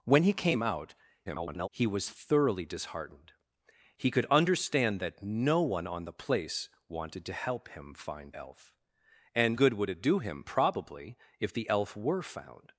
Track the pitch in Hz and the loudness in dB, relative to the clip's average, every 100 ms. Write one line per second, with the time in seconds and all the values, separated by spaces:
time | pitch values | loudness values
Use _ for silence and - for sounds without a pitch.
0 | - 143 180 196 175 120 113 80 78 - | 6 6 6 2 0 0 0 -4 -8 -18
1 | _ _ - 78 85 76 90 - 117 98 | _ _ -8 -6 -6 -6 -8 -2 -2 0
2 | - - - 147 139 92 82 85 - 82 | -6 -12 0 2 4 0 -6 -8 -8 -10
3 | 76 73 _ _ _ _ _ _ _ _ | -10 -14 _ _ _ _ _ _ _ _
4 | 127 127 - 147 170 180 - 143 117 98 | 2 2 6 6 6 2 2 2 2 0
5 | 87 - 101 110 135 165 156 90 87 87 | -4 -6 -6 0 2 2 2 -2 -2 -6
6 | 85 - - 120 78 - - _ _ 82 | -8 -12 -2 0 0 -8 -10 _ _ -8
7 | 80 92 85 90 - 123 - - 71 71 | -6 -8 -8 -6 -4 -6 -8 -14 -14 -12
8 | - 73 71 71 67 65 - _ _ _ | -10 -10 -12 -14 -14 -18 -20 _ _ _
9 | _ _ _ 117 117 117 135 104 98 87 | _ _ _ 2 2 6 4 6 -2 0
10 | 131 190 107 71 - - 156 135 - 71 | 2 2 0 -8 -4 0 2 0 -8 -12
11 | 76 - - _ 110 120 107 104 101 107 | -12 -16 -20 _ -4 -4 0 0 0 -4
12 | 117 185 - - 69 58 - | -4 -4 -6 -14 -14 -20 -20